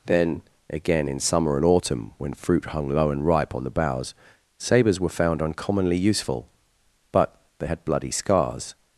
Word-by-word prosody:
Then 85 -1 +2 0.3
again 80 -1 0
in 70 0 -5
summer 80 0 +2
and 70 - +1
autumn, 90 +1 +2
when 70 0 -7
fruit - - 0
hung 75 -2 -5
low 75 +1 +2
and 70 +1 -3
ripe 80 -3 +2
on 65 - -6
the 65 - -5
boughs, 65 -3 -2 0.4
sabres 115 -6 +4
were 85 -2 0
found 85 -2 0
uncommonly 90 +3 -1
useful. 100 +2 0 0.6
But - - +3 0.2
they - - -5
had - - -6
bloody 65 -2 -2
scars. - - 0
80 Hz, 165 wpm, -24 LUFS, 70-85 Hz, 0.6 s, sabres